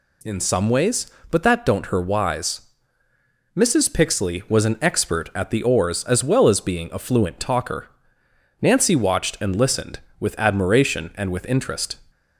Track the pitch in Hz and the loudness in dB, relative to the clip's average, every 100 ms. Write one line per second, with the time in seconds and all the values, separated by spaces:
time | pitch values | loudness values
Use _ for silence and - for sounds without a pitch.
0 | _ _ 107 98 - 92 104 123 185 247 | _ _ -8 -6 -2 0 2 2 0 -2
1 | - - - 170 - 240 185 98 - 95 | -8 -16 -4 0 2 2 2 0 0 -2
2 | 90 104 92 78 - - _ _ _ _ | 0 0 0 -2 -6 -8 _ _ _ _
3 | _ _ _ _ _ - 240 320 - - | _ _ _ _ _ 0 2 2 0 2
4 | 156 - 92 90 - 110 110 110 165 - | 0 0 -4 -4 0 2 2 0 -2 -2
5 | - 82 80 95 95 110 117 123 87 85 | -4 -4 -4 -8 -4 -2 2 2 0 -4
6 | - 123 131 233 170 98 - 87 82 92 | -2 -2 2 4 4 4 -2 -6 -8 -12
7 | - 123 90 - - 123 - - - _ | -2 0 0 -2 -4 -4 -4 -10 -12 _
8 | _ _ _ _ _ _ 156 262 - 156 | _ _ _ _ _ _ 2 2 2 2
9 | 98 92 - - 101 95 135 - - - | 2 0 -4 -6 -4 0 0 0 -8 -16
10 | - _ 104 - 107 98 92 120 139 - | -20 _ -6 0 0 2 4 4 2 -2
11 | 80 - 98 90 - 131 - 71 - - | -8 -6 -6 -6 -2 -2 -2 -8 -8 -10
12 | - _ _ | -18 _ _